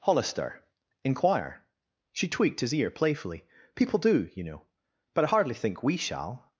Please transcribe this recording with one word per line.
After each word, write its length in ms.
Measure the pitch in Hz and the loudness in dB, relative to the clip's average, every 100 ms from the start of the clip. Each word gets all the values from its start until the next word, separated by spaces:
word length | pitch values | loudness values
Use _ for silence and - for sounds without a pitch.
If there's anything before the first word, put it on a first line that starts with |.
Hollister 600 | - 156 107 - 64 - _ _ _ _ | 4 2 0 -4 -6 -10 _ _ _ _
inquire. 580 | 131 131 180 160 71 - _ _ _ _ _ | -2 2 2 2 -2 -12 _ _ _ _ _
She 160 | - 185 | -4 -4
tweaked 320 | - 185 - | 2 0 2
his 120 | 120 | -2
ear 180 | 151 104 | 0 -2
playfully. 540 | - 156 147 90 82 _ _ _ | 2 0 0 -6 -10 _ _ _
"People 240 | - 254 202 | -2 0 4
do, 320 | 220 170 85 | 4 4 0
you 100 | - | -8
know. 180 | 82 76 _ _ _ _ _ | -10 -10 _ _ _ _ _
But 100 | - | 0
I 40 | 151 | 2
hardly 280 | 220 156 | 2 2
think 280 | 113 110 90 | -2 -4 -2
we 140 | 127 175 | -4 -4
shall. 560 | - 69 80 127 _ | -6 -6 -8 -10 _